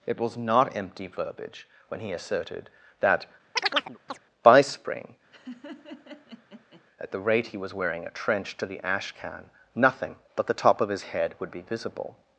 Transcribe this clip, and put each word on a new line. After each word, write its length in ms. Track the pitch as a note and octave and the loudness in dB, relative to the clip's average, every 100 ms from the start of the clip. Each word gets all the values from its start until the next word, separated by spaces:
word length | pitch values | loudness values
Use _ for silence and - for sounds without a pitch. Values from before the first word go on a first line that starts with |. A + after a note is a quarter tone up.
| - | -6
It 120 | A#2 | -4
was 160 | A#2 | -4
not 400 | A#2+ A#2 A#2 C3 | -4 2 4 4
empty 300 | G#2 F#2+ - | 0 -8 -10
verbiage 600 | F#2 - E2+ - - - - - _ | -10 -6 -6 -6 -12 -14 -20 -20 _
when 100 | - | -10
he 120 | G#2+ | -8
asserted 600 | E2+ - F#2+ E2 F2 - _ - _ | -8 -4 -4 -4 -10 -12 _ -20 _
that, 260 | G2+ F2 - - _ - G4+ C#4+ - B2+ _ - _ _ | 2 2 0 -20 _ -4 0 -2 -4 -18 _ -16 _ _
by 200 | A#2+ C3 | 10 10
spring, 520 | C#3 - - - - - _ - C4 A#3+ D4 - D4+ C#4+ C4 - _ A#3 _ G3+ _ E3+ _ _ | 8 -4 -10 -10 -12 -20 _ -20 -18 -16 -16 -18 -18 -20 -18 -20 _ -20 _ -20 _ -20 _ _
at 100 | - | -10
the 80 | G2+ | -4
rate 300 | G2+ A2+ A#2 | 2 2 2
he 80 | G2+ | -8
was 180 | F#2+ | -8
wearing 320 | G2 F2 E2 E2+ | -2 -2 -2 -8
a 40 | |
trench 460 | - - G#2 F#2+ - | -6 0 0 -2 -8
to 80 | G2 | -8
the 120 | F#2+ | -6
ash 320 | F2+ G2 - | -4 -4 -4
can, 400 | - F2 F2 F2 _ _ | -12 -14 -14 -18 _ _
nothing 440 | A2 C3 - D#2+ - _ - | 2 2 2 -10 -10 _ -6
but 100 | G#2+ | -4
the 80 | |
top 260 | A#2 A#2+ - | 4 4 4
of 80 | G#2 | 0
his 140 | G2 | -2
head 320 | - F2+ E2 - | -4 -4 -4 -4
would 100 | F2+ | -10
be 120 | F2+ | -10
visible. 520 | F2+ A2+ G#2 - - - _ | -8 -8 -6 -8 -10 -14 _